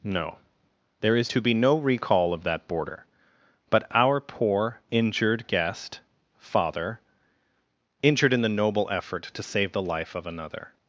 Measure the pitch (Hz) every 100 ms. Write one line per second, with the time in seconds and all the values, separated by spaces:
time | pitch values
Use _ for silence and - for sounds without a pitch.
0 | 104 92 80 - _ _ _ _ _ _
1 | 110 117 117 127 117 113 127 156 139 123
2 | - 95 87 85 82 80 - 85 76 -
3 | - _ _ _ _ _ _ 110 - 120
4 | 127 139 - - 110 98 110 120 _ 117
5 | 113 - 110 113 - 92 85 - - -
6 | _ _ _ _ - 104 82 82 87 117
7 | _ _ _ _ _ _ _ _ _ _
8 | 143 147 139 123 113 104 107 104 101 92
9 | - 87 - - - 104 98 104 92 80
10 | 82 87 85 85 78 - - _